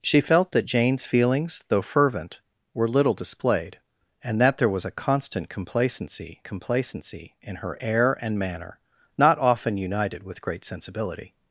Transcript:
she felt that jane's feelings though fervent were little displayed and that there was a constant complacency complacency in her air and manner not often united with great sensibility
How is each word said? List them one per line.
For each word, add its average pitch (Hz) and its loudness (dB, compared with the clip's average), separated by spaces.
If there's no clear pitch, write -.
she - 4
felt 170 2
that 113 2
jane's 127 2
feelings 127 2
though 101 2
fervent 120 0
were 113 0
little 131 4
displayed 92 -2
and 113 0
that 135 6
there 117 4
was 95 -2
a 90 -4
constant - -2
complacency 92 -4
complacency 92 -6
in 95 -12
her 90 -8
air 117 2
and 110 -4
manner 87 -6
not 147 6
often 120 0
united 98 -4
with 95 -12
great 87 -6
sensibility 95 -8